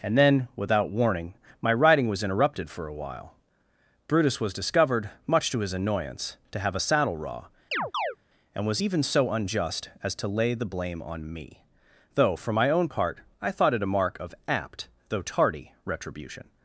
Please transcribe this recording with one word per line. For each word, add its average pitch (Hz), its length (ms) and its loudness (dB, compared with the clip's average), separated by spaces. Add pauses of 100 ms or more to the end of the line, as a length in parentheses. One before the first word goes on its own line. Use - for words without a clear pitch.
And 104 140 2
then, 139 380 6
without 101 340 2
warning, 92 460 0 (260)
my 117 120 2
riding 139 340 6
was 101 160 -2
interrupted 123 460 0
for 82 180 -8
a 76 60 -8
while. 69 420 -10 (720)
Brutus 151 320 4
was 104 140 -2
discovered, 120 560 0 (180)
much 160 240 2
to 123 80 0
his 98 140 -2
annoyance, 92 640 -2 (140)
to 107 80 -6
have 95 160 -2
a 92 60 -2
saddle 135 360 0
raw, 67 300 -8 (1080)
and 107 120 -2
was 107 160 -2
even 185 220 0
so 131 280 0
unjust 101 580 -4 (140)
as 101 140 -4
to 110 100 -6
lay 113 280 0
the 117 100 -4
blame 90 360 -6
on 80 320 -10
me, 80 320 -14 (500)
though, 101 220 4
for 113 160 -4
my 113 160 4
own 165 200 2
part, 90 320 -2 (200)
I 202 100 -2
thought 160 220 2
it 104 100 -2
a 98 40 -2
mark 95 320 0
of 87 160 -10 (120)
apt, - 420 -6 (200)
though 143 140 -2
tardy, 95 500 -2 (120)
retribution. 76 680 -8 (140)